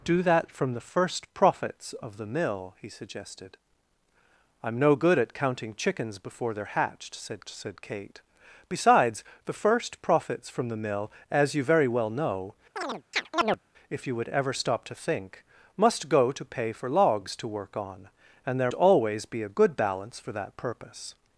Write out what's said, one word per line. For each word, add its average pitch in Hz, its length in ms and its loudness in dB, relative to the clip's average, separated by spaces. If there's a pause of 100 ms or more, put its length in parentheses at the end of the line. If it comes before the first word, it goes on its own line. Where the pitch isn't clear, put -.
"Do 175 200 2
that 170 280 4
from 131 220 -2
the 117 80 -8
first - 540 -2
profits - 580 2
of 104 240 -12
the 110 80 -8
mill," 104 540 -4
he 110 100 -14
suggested. - 680 -16 (1040)
"I'm 117 160 -4
no 147 160 6
good 160 240 4
at 113 140 0
'counting 123 420 -4
chickens 117 420 -4
before 113 380 -8
they're 104 180 -8
hatched,'" - 400 -4
said - 340 -14
said - 340 -12
Kate. 104 400 -12 (480)
"Besides, 165 560 4 (220)
the 160 80 -6
first - 480 0
profits - 480 0
from 127 180 -4
the 113 80 -4
mill, 107 340 -4 (200)
as 143 240 2
you 143 80 0
very 147 260 4
well 117 220 0
know, 107 440 -4 (1300)
if - 180 -6
you 131 80 -2
would 117 140 -4
ever 139 240 0
stop - 320 -2
to 120 100 -12
think, 104 480 -6 (320)
must 208 320 2
go 135 240 6
to - 140 -10
pay 113 260 -6
for 123 180 -8
logs 127 480 2
to 123 100 -10
work 104 280 -8
on, 95 340 -8 (360)
and 131 160 -2
there 123 120 2
always 120 520 4
be 113 180 -6
a 104 60 -6
good 175 260 4
balance 101 460 -2
for - 100 -12
that 101 240 -8
purpose. - 600 -10 (220)